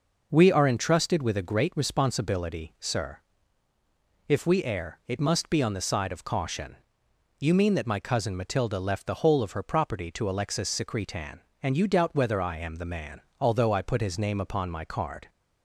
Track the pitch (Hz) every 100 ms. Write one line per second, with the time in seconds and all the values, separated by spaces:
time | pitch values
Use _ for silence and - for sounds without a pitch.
0 | _ _ _ 151 185 151 143 117 - 165
1 | - 170 120 101 87 104 156 - 135 -
2 | 135 - 107 95 85 82 80 _ - 104
3 | 69 71 _ _ _ _ _ _ _ _
4 | _ _ - 143 165 190 - 95 85 -
5 | - 123 147 165 - 160 117 95 - 110
6 | 95 92 - 107 82 - 69 - _ _
7 | _ _ _ _ 143 185 208 180 117 101
8 | - 120 104 92 92 135 117 98 95 98
9 | - 95 160 147 104 104 - 160 156 95
10 | 85 - 101 95 101 - 101 - 110 120
11 | 95 90 73 67 _ _ 139 135 202 185
12 | 170 147 120 101 87 82 82 80 85 85
13 | 73 - _ _ 135 113 117 98 - 123
14 | 107 90 104 101 92 101 90 80 80 -
15 | 78 76 - _ _ _